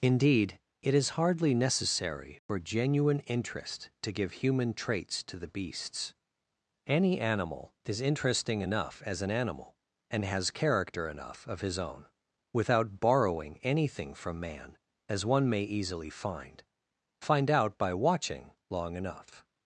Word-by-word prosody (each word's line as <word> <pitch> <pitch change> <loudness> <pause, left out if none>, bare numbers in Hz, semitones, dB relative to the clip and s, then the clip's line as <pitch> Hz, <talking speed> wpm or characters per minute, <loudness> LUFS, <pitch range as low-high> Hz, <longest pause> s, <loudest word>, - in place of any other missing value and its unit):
Indeed, 125 -5 +5 0.2
it 135 +1 +3
is 140 -2 +5
hardly 165 -3 +3
necessary 95 - +1
for 100 -3 -2
genuine 140 - +2
interest 120 -3 -5
to - - -3
give 100 -4 -4
human 130 -3 +2
traits - - -2
to - - -10
the 85 -1 -9
beasts. 90 +1 -5 0.7
Any 180 +6 +4
animal 105 -7 -2
is 105 +3 -3
interesting 130 -6 +1
enough 100 +3 -2
as 100 -3 -4
an 95 - -2
animal, 105 - -3 0.3
and 105 -2 -1
has 95 -2 +1
character - - +1
enough - - -11
of - - -7
his 95 -2 -2
own, 95 -3 -6 0.5
without 115 -3 +2
borrowing 90 - +3
anything 135 - 0
from 85 -1 -7
man 80 -4 -10 0.3
as 100 -1 -2
one 135 +3 +5
may 105 -3 +2
easily 95 -6 -4
find - - -8 0.6
find 145 -1 +3
out 110 -9 +4
by 95 -3 0
watching 90 - +1 0.2
long 85 -2 -4
enough. 90 0 -9
110 Hz, 140 wpm, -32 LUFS, 90-130 Hz, 0.7 s, Indeed